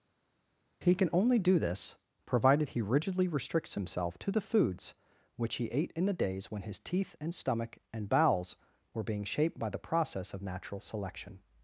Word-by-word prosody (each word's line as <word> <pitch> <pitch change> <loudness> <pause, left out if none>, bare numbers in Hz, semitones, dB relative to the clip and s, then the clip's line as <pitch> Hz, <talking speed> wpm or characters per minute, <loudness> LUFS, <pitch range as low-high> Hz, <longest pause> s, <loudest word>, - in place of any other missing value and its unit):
He 180 0 +5
can 190 -3 +3
only 235 +7 +5
do 185 -3 +5
this, 90 +3 0 0.3
provided 135 +4 +4
he 120 - -1
rigidly 180 - +2
restricts 160 +1 -1
himself 90 -3 -1
to 195 - -3
the 220 - +2
foods 195 - +1 0.4
which 115 -1 -1
he 120 - -1
ate 145 +10 -1
in 175 +4 +1
the 200 - +2
days 95 - -2
when 105 -3 -6
his 105 -3 -6
teeth 185 +2 -2
and 165 +3 -3
stomach 115 -7 -1
and 105 -3 -6
bowels 90 -3 +3 0.4
were 110 - -4
being 105 -3 -3
shaped 150 +11 0
by - - -1
the - - -5
process 155 - -1
of 95 - -8
natural 95 +1 -7
selection. 100 -2 -7
120 Hz, 180 wpm, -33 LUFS, -, 0.4 s, He